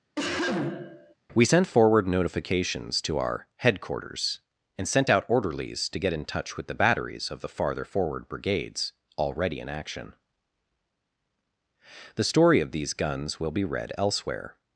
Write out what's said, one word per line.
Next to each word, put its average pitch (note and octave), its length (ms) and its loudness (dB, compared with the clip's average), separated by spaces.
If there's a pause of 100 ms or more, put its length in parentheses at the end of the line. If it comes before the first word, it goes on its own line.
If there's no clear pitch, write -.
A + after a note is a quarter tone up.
(1300)
We A#2 120 6
sent E3+ 240 6
forward A2 420 6
notifications F2+ 920 0
to D2+ 160 -2
our A#1+ 300 -2 (100)
Headquarters, - 800 -2 (380)
and F#2+ 100 -4
sent C3+ 220 2
out G2+ 180 4
orderlies D2 640 -2
to - 100 -6
get F2 140 0
in D2+ 120 -4
touch - 320 -6
with D2+ 120 -8
the C#2 60 -6
batteries A#1+ 560 0
of C2+ 100 -10
the C#2+ 80 -8
farther C#2 340 -2
forward D2 460 -4
brigades C2 640 -4 (260)
already D2 400 0
in B1 100 -8
action. C#2+ 460 -10 (2000)
The A2 80 0
story D#3 380 6
of C#2 100 -2
these D2 220 -4
guns D2 480 -4
will D#2+ 100 -2
be G2 140 0
read B1+ 340 -4
elsewhere. E2 580 -2 (180)